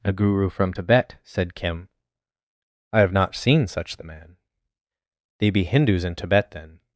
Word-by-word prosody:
"A 100 - 0
guru 100 -1 +1
from 90 +1 -2
Tibet," 115 +7 +1
said 90 -2 -5
Kim. 85 +1 -7 1.0
"I 110 - +5
have 95 -2 +3
not 95 -1 +1
seen 140 0 +3
such 90 - -8
the - - -17
man. 80 +2 -20 1.0
They 105 0 +2
be 100 -2 +1
Hindus 105 - +2
in 85 -1 -5
Tibet, 100 +3 +1
then?" 80 0 -17
95 Hz, 165 wpm, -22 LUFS, 85-105 Hz, 1.0 s, I